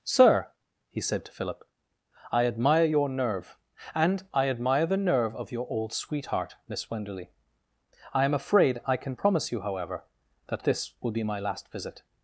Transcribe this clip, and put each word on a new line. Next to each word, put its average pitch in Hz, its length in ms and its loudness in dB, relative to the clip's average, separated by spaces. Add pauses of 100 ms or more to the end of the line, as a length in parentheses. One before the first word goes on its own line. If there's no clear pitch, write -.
"Sir," 156 480 6 (380)
he - 100 -4
said 101 260 -4
to - 60 -16
Philip, - 340 -8 (680)
"I 120 140 2
admire 135 400 2
your 147 240 2
nerve, 117 480 -4 (360)
and 185 380 0
I 139 160 2
admire 131 380 0
the 190 120 0
nerve 127 380 0
of 113 160 -8
your 123 180 -4
old 110 220 -2
sweetheart, - 640 -4 (120)
Miss - 220 -8
Wenderley. 101 400 -8 (840)
I 135 100 2
am 143 100 2
afraid 147 520 2
I 131 100 2
can 131 200 -6
promise 196 360 0
you, 110 100 -2
however, 92 420 -4 (440)
that - 160 -4
this - 380 -2
will 117 100 -4
be 110 120 -4
my 107 160 -4
last 101 300 -6
visit." 92 320 -10 (220)